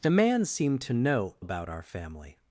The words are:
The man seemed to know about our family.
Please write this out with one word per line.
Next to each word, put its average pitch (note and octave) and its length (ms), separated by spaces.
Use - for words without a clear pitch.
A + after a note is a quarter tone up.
The D#3+ 80
man A3 360
seemed C#3 360
to - 120
know A#2+ 460
about F2 300
our E2 160
family. D#2+ 540